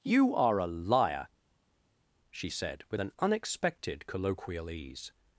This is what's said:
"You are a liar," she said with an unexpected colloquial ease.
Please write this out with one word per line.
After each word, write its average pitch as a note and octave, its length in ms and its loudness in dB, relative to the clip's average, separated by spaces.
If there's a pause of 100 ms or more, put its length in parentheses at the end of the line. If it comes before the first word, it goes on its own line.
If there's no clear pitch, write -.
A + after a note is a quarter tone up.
"You B3+ 300 4
are A2+ 260 4
a F2 60 2
liar," E2+ 600 2 (1040)
she - 180 -8
said - 400 -6
with G#2 120 -2
an G2 200 -2
unexpected - 840 -2
colloquial F#2 640 -4
ease. C#2+ 440 -12 (260)